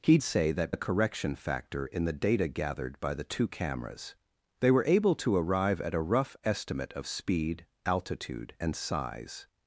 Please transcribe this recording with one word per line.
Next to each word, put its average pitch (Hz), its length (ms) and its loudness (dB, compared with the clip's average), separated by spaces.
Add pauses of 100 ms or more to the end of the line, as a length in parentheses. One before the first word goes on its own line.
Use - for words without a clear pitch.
He 160 180 8
say 80 300 2
that 80 240 -2
a - 60 -2
correction 95 580 0
factor 69 540 -4
in 85 160 -2
the 82 80 0
data 95 360 2
gathered 67 520 -6
by 73 160 -2
the 76 80 -6
two - 240 -2
cameras 62 680 -6 (460)
they 127 120 6
were 127 140 4
able 190 300 4
to 107 200 0
arrive 92 440 2
at 85 140 -4
a 82 60 0
rough 107 440 0
estimate 67 500 -4
of 69 120 -8
speed, 82 600 -2 (200)
altitude, 73 720 -4
and 82 160 -2
size. 58 720 -6 (180)